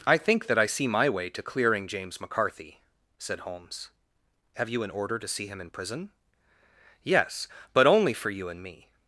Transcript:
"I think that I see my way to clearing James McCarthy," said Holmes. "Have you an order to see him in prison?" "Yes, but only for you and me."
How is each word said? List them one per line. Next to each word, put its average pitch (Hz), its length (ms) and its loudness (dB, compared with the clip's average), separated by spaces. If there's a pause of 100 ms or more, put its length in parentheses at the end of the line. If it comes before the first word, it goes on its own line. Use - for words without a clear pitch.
"I 160 120 6
think 214 300 2
that 120 100 2
I 110 80 6
see 135 220 -2
my 117 220 4
way 90 200 -2
to - 140 -10
clearing 110 440 0
James 95 320 -8
McCarthy," 92 640 -4 (360)
said 92 240 -8
Holmes. 90 480 -12 (680)
"Have 117 140 -4
you 117 140 -2
an 98 80 -6
order 104 280 -4
to 104 80 -10
see 104 200 -8
him 98 120 -12
in 87 100 -12
prison?" 117 420 -10 (920)
"Yes, 143 440 0 (260)
but 131 140 8
only 185 260 6
for - 160 -6
you 95 200 -6
and 87 140 -10
me." 90 280 -18 (160)